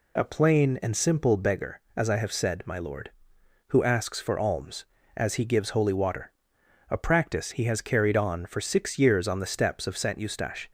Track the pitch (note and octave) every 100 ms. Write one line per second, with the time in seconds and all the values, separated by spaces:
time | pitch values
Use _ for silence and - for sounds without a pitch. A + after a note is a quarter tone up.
0 | _ - - - D#3 D#3 C#3 B2+ A2+ G#2+
1 | E3 D#3+ B2+ G2+ G2+ G2 C2+ - _ -
2 | A2+ G#2 A2 - G2 F2 - F2 E2 C#2
3 | - _ _ _ _ _ _ C3 B2 A#2
4 | - - - F#2+ G#2 D#2+ C#2+ - - _
5 | _ - G#2+ - A#2 A2+ G2 A2+ G#2 F#2+
6 | F#2+ - - _ _ _ _ _ _ -
7 | - E3 - E2+ - - A#2 A2+ - A#2
8 | G#2+ G#2 G2+ F2 F2 - - G3 - -
9 | C3+ G2 G2 F#2+ F#2+ - G#2 - - -
10 | A2 - G#2 - D2+ - -